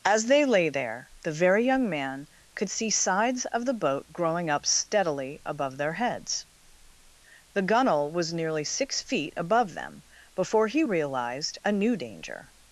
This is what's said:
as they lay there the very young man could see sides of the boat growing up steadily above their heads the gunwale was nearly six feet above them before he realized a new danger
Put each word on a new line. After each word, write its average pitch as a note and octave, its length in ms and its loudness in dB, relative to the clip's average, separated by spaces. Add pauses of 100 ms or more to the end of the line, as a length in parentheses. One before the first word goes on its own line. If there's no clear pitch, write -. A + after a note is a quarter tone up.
as A3 220 4
they C#4+ 200 6
lay F#3+ 240 4
there C3 420 -4 (100)
the E3+ 100 -4
very F3+ 320 4
young C4 240 2
man C#3 400 -4 (280)
could G3 160 -4
see A3+ 180 -4
sides A#3 560 0
of A#3+ 200 -4
the C4+ 100 0
boat C#3+ 360 -2
growing E3+ 380 -2
up D3 160 0
steadily D3+ 800 0
above C#3+ 320 -4
their D3 160 -2
heads F3 540 -4 (1040)
the G3+ 80 0
gunwale F#3 500 2
was E3+ 220 -2
nearly D#3+ 300 -2
six - 400 -4
feet E3+ 340 -2
above G3 380 0
them C#2+ 260 -12 (320)
before G#3+ 320 2
he B3+ 180 0
realized C#3+ 840 -2
a G#3 80 2
new G#3 240 0
danger F2+ 560 -12 (200)